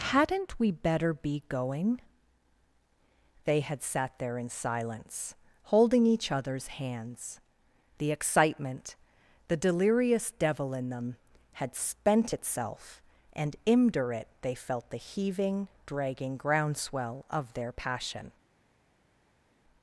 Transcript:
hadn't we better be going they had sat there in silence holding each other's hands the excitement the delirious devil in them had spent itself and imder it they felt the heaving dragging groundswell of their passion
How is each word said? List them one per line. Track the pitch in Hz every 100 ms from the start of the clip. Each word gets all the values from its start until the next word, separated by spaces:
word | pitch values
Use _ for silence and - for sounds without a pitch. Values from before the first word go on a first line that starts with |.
| -
hadn't | 269 311 381 381 -
we | 226
better | 160 165 160 165
be | 151 147 143 _
going | 131 127 139 202 247 - _ _ _ _ _ _ _ _ _ _ _ _ -
they | - 151
had | 139 143
sat | - - 131 -
there | 127 120
in | 120
silence | - 127 117 113 110 - - - - _ _
holding | - 214 233 247 226
each | 226 -
other's | 139 135 131 -
hands | - 131 120 117 123 - - _ _ _ _ _ _
the | 147
excitement | - - 170 160 - 139 131 - - _ _ _ _ -
the | 170
delirious | 185 170 202 233 247 233 -
devil | - 156 147 139
in | 131 127
them | 123 120 120 _ _ _
had | - 131 -
spent | - - 208 220 226
itself | - - - 107 - - - _ _ _
and | - 147 - -
imder | 240 247 151 123 117
it | - _
they | 131
felt | 127 - 123 -
the | 120
heaving | - - 196 185 196 196 196 - -
dragging | 143 135 131 131 135
groundswell | 143 156 151 143 - 135 120 131 -
of | 156 123
their | 131 120
passion | - 131 123 - 107 101 _ _ _ _ _ _ _ _ _ _ _ _ _ _ _